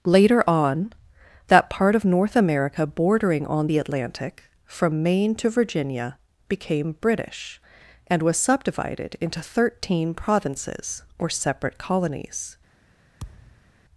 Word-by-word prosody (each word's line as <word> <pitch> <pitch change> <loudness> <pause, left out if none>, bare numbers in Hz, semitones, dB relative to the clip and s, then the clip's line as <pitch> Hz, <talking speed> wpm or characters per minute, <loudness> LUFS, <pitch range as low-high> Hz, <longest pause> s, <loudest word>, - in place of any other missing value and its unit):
Later 205 +6 +7
on, 160 +5 +1 0.5
that - - +8
part 200 +3 +3
of 225 - +2
North 190 +3 +2
America 155 - +2
bordering 170 0 +1
on 155 +1 -1
the 155 0 +1
Atlantic, 140 -4 -5 0.2
from 155 -3 -1
Maine 195 +6 +2
to 230 - 0
Virginia, 145 - -2 0.3
became 160 -5 -3
British, 225 0 -3 0.5
and 175 -2 +1
was 165 0 +2
subdivided 260 +10 -1
into 165 0 -5
thirteen 185 -7 -1
provinces, 165 -7 -3
or - - -3
separate - - -3
colonies. 180 -5 -4
170 Hz, 110 wpm, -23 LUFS, 155-210 Hz, 0.5 s, that